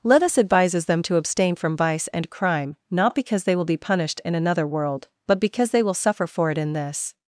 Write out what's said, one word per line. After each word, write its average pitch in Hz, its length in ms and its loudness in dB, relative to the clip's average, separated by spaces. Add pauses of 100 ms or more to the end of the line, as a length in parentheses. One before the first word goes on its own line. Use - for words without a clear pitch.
Let 269 200 6
us 349 160 2
advises 185 460 2
them 170 180 0
to 185 120 -2
abstain 175 400 0
from 160 220 -2
vice 160 300 -2
and 165 220 -6
crime; 147 460 -4 (140)
not 190 240 0
because 220 300 -2
they 185 120 2
will 175 100 -2
be 165 120 0
punished 180 480 -2
in 170 80 -4
another 170 320 0
world, 147 440 -4 (180)
but 196 120 2
because 226 300 0
they 233 140 2
will 196 100 0
suffer 208 320 -2
for 170 240 -2
it 151 80 -2
in 151 160 -4
this. 147 400 -6 (220)